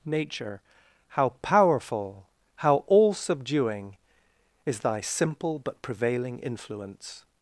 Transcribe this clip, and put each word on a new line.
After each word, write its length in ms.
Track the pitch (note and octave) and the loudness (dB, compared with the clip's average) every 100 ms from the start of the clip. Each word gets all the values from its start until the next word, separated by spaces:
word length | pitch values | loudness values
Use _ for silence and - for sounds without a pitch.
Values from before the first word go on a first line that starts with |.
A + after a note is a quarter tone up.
Nature, 560 | D#3 D#3 D3+ - A2 G2+ _ _ _ _ _ | -2 -4 -4 -8 -10 -12 _ _ _ _ _
how 240 | - C3 - | 0 0 0
powerful, 840 | - G3+ F#3 C3+ - A2 G2 G2 _ _ _ | 4 6 6 4 -2 -6 -6 -10 _ _ _
how 300 | - D#3 C#3+ - | -2 2 2 6
all 280 | G3 A3 | 6 6
subduing, 800 | F#3 - D3+ B2 D3 A#2 G#2 G2 F#2+ _ _ _ _ _ _ - | 2 -4 -4 0 0 0 -2 -10 -18 _ _ _ _ _ _ -6
is 140 | A2 | -2
thy 200 | B2 G#2+ | -2 -2
simple 600 | - - D#3+ D3+ E3 D#3 | -6 -2 -2 -2 -6 -6
but 220 | C3 - | -8 -10
prevailing 580 | - G#2+ A#2+ B2 B2 A#2+ | -12 -2 -2 -2 -6 -8
influence! 840 | C3+ A#2 - G#2+ G2 G2 - - _ _ | -8 -8 -10 -10 -10 -14 -18 -18 _ _